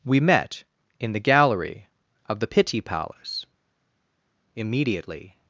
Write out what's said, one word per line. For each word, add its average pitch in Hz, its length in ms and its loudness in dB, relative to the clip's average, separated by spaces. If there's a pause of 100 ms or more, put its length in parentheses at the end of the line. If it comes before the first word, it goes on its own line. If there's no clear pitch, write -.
We 131 160 2
met 151 440 2 (360)
in 113 140 -4
the 107 60 -2
gallery 113 680 2 (420)
of 107 120 -6
the 110 80 -2
Pitti 123 360 0
Palace; - 680 -10 (1080)
immediately. 107 840 -4 (140)